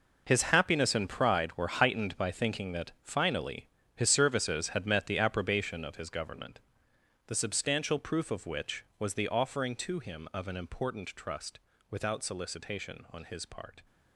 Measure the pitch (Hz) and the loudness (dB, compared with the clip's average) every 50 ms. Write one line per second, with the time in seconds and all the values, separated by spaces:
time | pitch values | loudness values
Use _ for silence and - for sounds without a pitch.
0 | _ _ _ _ _ - 131 127 - - - 165 185 - 170 147 131 110 - 113 | _ _ _ _ _ 4 4 6 6 6 6 6 6 6 4 4 4 4 4 2
1 | 101 - - - 135 117 98 85 82 85 - - 85 - - - 131 127 - 113 | 0 0 0 2 4 6 6 4 2 0 -2 -4 -4 -2 4 6 6 6 6 0
2 | 107 95 - - 98 90 - - 120 113 104 - 98 92 87 85 82 - - _ | -2 -4 0 0 -2 -2 0 0 -2 -2 0 -4 -6 -4 -4 -4 -6 -6 -10 _
3 | _ - - 139 165 180 135 87 69 69 - - - _ _ _ _ _ _ - | _ -4 0 0 2 2 2 0 -2 -4 -6 -8 -12 _ _ _ _ _ _ 0
4 | - - - - 143 143 127 107 - - 82 78 80 - - 104 92 104 104 101 | 2 4 6 6 6 6 6 2 2 2 0 -2 -2 0 -2 -2 2 4 2 2
5 | - - 104 82 107 110 - 110 92 98 101 104 95 - - 85 78 73 - - | 2 2 2 2 2 2 2 0 0 2 2 0 0 -2 -6 -8 -8 -8 -8 -10
6 | 82 - - 85 80 71 69 - - - - - _ _ _ _ _ _ _ _ | -10 -6 -4 -6 -6 -6 -8 -12 -12 -14 -14 -20 _ _ _ _ _ _ _ _
7 | _ _ _ _ _ - 117 - - 110 - - - 147 143 151 - - 156 147 | _ _ _ _ _ -6 -2 -2 -2 0 -2 -2 0 2 0 0 2 0 -2 -2
8 | - - 160 160 156 - 113 - - 82 78 71 - - - - - _ _ _ | 0 -2 -2 -2 0 -2 -4 -6 -4 -6 -4 -4 -4 -4 -8 -8 -12 _ _ _
9 | 107 101 - - 104 - 104 113 127 - - 143 131 123 120 - - - 180 170 | -4 -2 0 -2 -2 2 2 2 0 0 -2 -4 -2 -2 -4 -6 -4 -4 -4 -6
10 | - - 85 78 80 - - 98 90 95 90 90 90 - - - 131 127 123 107 | -6 -8 -10 -10 -10 -6 -6 -6 -4 -4 -6 -6 -6 -8 -4 -4 -4 -2 -2 -6
11 | 92 - - - - - 76 71 - - _ - _ _ _ _ _ _ 107 98 | -10 -10 -12 -10 -8 -6 -6 -6 -8 -12 _ -16 _ _ _ _ _ _ -6 -2
12 | - 107 110 - - - 101 90 87 - - - - - 104 95 - - - - | -2 -2 -2 -2 -4 -6 -4 -6 -6 -6 -8 -12 -8 -6 -6 -6 -6 -10 -12 -14
13 | - - - 82 78 - 90 85 - _ - - - - - - - _ _ _ | -16 -14 -14 -14 -12 -10 -10 -10 -10 _ -12 -12 -12 -14 -16 -20 -20 _ _ _
14 | _ _ _ | _ _ _